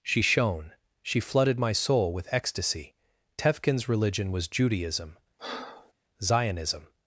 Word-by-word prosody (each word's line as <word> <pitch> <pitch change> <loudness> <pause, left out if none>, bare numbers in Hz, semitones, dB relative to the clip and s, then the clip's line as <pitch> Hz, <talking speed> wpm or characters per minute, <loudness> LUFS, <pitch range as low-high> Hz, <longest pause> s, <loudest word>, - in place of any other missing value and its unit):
She - - +1
shone. 80 0 +2 0.3
She 120 - 0
flooded 135 +2 +2
my 120 -3 +1
soul 120 -3 +3
with 90 +5 -9
ecstasy 125 0 -1 0.4
Tevkin's 145 -5 +1
religion 105 -5 0
was 90 -2 -3
Judaism, 85 -7 -1 1.0
Zionism. 100 -8 0
110 Hz, 110 wpm, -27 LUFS, 85-125 Hz, 1.0 s, soul